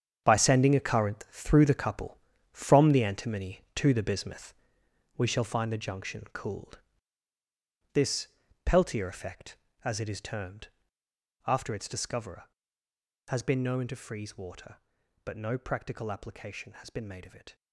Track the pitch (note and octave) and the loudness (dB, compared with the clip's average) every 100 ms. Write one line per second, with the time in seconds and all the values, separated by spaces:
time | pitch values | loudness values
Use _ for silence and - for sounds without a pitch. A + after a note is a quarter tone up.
0 | _ _ - G#2+ - C3 C3+ C#3 - A#2 | _ _ 4 6 6 6 6 4 2 0
1 | G#2 G#2 - - - D3+ C#3+ C3 - - | 0 -4 -16 -14 4 8 8 4 -2 -6
2 | - - _ _ _ - - C#3+ D3+ C3+ | -10 -12 _ _ _ -16 8 8 10 6
3 | G#2 G2 A#2+ G#2 F#2+ - _ - C#3+ A#2 | 2 -2 -6 -6 -6 -12 _ 0 2 2
4 | G2+ G2 - - - _ _ _ _ _ | 0 -4 -6 -14 -18 _ _ _ _ _
5 | _ - A#2+ - A#2 A#2 A2+ A2 - F#2+ | _ -2 0 0 -2 -2 -2 -4 -6 -8
6 | - G#2+ G#2 - A2 G2 - - _ _ | -10 -12 -14 -10 -8 -8 -12 -20 _ _
7 | _ _ _ _ _ _ _ _ _ C#3+ | _ _ _ _ _ _ _ _ _ 0
8 | C3 - - _ _ _ - F3+ F3 A#2 | 0 -2 -8 _ _ _ 4 4 4 -4
9 | F2+ - G2 - - - _ _ B2+ G#2+ | -6 -8 -12 -14 -20 -20 _ _ -8 -6
10 | G#2+ G2+ - A2 F#2 G#2 - _ _ _ | -6 -8 -8 -8 -10 -14 -20 _ _ _
11 | _ _ _ _ - C3 - G2+ - - | _ _ _ _ -4 -4 -2 -8 -8 -10
12 | - B2 G2+ E2+ - _ _ _ _ _ | -6 -8 -8 -16 -20 _ _ _ _ _
13 | _ _ - B2+ - C3 B2+ B2+ B2 B2 | _ _ -6 -4 -2 -2 0 -2 -4 -10
14 | - G#2+ G#2 - F2+ - - - _ _ | -10 -10 -10 -12 -14 -14 -18 -20 _ _
15 | _ _ - G2+ G#2+ B2+ - B2+ - - | _ _ -12 -8 -6 -6 -4 -6 -6 -10
16 | A2 G2 A#2 - G#2+ - - - - B2 | -8 -8 -12 -14 -14 -14 -16 -18 -14 -12
17 | G#2+ F#2 F2+ - - _ _ | -10 -14 -16 -20 -20 _ _